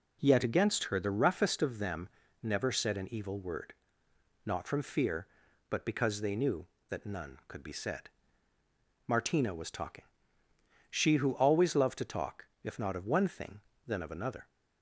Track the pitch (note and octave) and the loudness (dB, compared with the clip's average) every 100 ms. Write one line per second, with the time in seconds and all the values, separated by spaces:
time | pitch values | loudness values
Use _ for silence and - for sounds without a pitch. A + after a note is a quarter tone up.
0 | _ _ C#3 B2+ A#2+ C#3+ G#3 - - G2 | _ _ 6 6 6 4 2 0 -2 -2
1 | G2+ G2+ D3 - - - C#3+ A2 G2+ D#2+ | 0 2 2 2 -2 0 -2 0 -4 -4
2 | F#2 _ _ _ A2+ G2+ B2+ - A2+ G2 | -8 _ _ _ -2 0 0 0 -2 -2
3 | F#2+ A2+ G2+ G2+ F#2 E2 - - _ _ | -4 -6 -6 -6 -4 -6 -8 -20 _ _
4 | _ _ _ _ A2 F2+ - C#3+ - - | _ _ _ _ -4 -4 -2 -4 -2 0
5 | A#2 E2 - _ _ _ _ G#2+ - - | 0 -2 -8 _ _ _ _ -4 -4 0
6 | A2+ G#2 G#2 G2+ C#3 E2+ D#2+ _ _ F#2 | -2 0 -2 0 0 -2 -8 _ _ -8
7 | G#2 G2 C#2+ C2 - E2+ C#2+ - A2 C#2+ | -6 -8 -8 -14 -16 -14 -12 -8 -6 -8
8 | - _ _ _ _ _ _ _ _ _ | -12 _ _ _ _ _ _ _ _ _
9 | - A#2 - D#3+ A#2 E2 D#2+ - D2 - | 0 0 2 0 0 -2 -8 -6 -8 -8
10 | _ _ _ _ _ _ _ _ _ - | _ _ _ _ _ _ _ _ _ 0
11 | D#3+ D3+ C3+ - C3+ D#3 F3 D3 C3 - | 4 4 2 4 4 6 4 4 2 0
12 | B2 G#2 C#2 - - _ - - G2+ F2+ | -6 -2 -4 -6 -20 _ -10 -4 -4 -4
13 | G2 E3 G3 - - G#2+ _ _ - G2 | 0 2 2 -2 -12 -14 _ _ -6 -4
14 | D#2 E2 A#2+ - - _ _ _ | -4 -6 -6 -6 -16 _ _ _